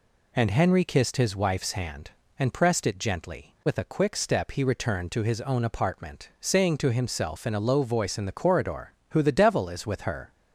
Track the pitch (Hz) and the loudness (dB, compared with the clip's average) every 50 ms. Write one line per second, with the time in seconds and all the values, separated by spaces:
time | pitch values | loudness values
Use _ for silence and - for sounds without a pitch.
0 | _ _ _ _ _ _ _ 135 117 98 95 135 170 185 185 185 175 - - 143 | _ _ _ _ _ _ _ 0 0 2 4 4 4 6 4 4 2 2 2 2
1 | 120 - - - 123 107 98 98 101 98 95 92 - - - 101 87 82 71 69 | 2 2 2 0 0 0 2 0 0 0 0 -2 -4 -6 -6 -6 -6 -6 -8 -12
2 | 76 - _ _ _ _ _ - 135 123 - - 175 175 175 - - 139 98 95 | -16 -18 _ _ _ _ _ -2 -2 -2 2 4 2 4 4 2 -2 -2 -4 -2
3 | - 110 92 85 - 90 80 - - - _ _ _ 156 - - - _ - - | -2 -2 -2 -2 -4 -10 -14 -14 -16 -20 _ _ _ -2 -2 -2 -6 _ -2 0
4 | 185 214 - - - - 135 98 85 - - 139 135 127 120 - - 120 101 90 | 0 0 0 -4 -2 0 0 0 0 -2 -2 0 0 0 0 0 0 -2 -2 -2
5 | 87 87 - 120 104 113 117 107 - 139 131 120 117 113 - - 113 95 87 _ | -4 -4 -4 -2 0 0 -2 -2 -2 -2 0 0 0 -2 0 0 -2 -2 -2 _
6 | 85 78 73 - - - _ _ - - - 190 190 175 160 - - 135 113 127 | -12 -14 -14 -16 -20 -20 _ _ -4 2 2 4 4 2 0 2 0 0 2 2
7 | 123 113 - - 107 80 - - - 120 107 104 104 117 135 147 139 110 120 113 | 0 -2 -2 -4 -4 -4 -4 -6 -4 -4 -2 0 0 2 2 2 2 0 0 -2
8 | 104 92 - - 101 98 - - - 175 185 156 104 92 - - - - _ _ | 0 -2 -4 -4 -6 -6 -6 0 0 2 2 2 0 -2 -6 -8 -10 -14 _ _
9 | _ _ - 156 143 147 131 180 202 226 196 151 95 87 87 90 - 107 98 - | _ _ 0 2 4 4 4 6 4 6 4 2 -2 -2 -6 -8 -4 -4 -6 -4
10 | - - 80 67 120 - _ _ _ _ | -4 -6 -6 -6 -10 -16 _ _ _ _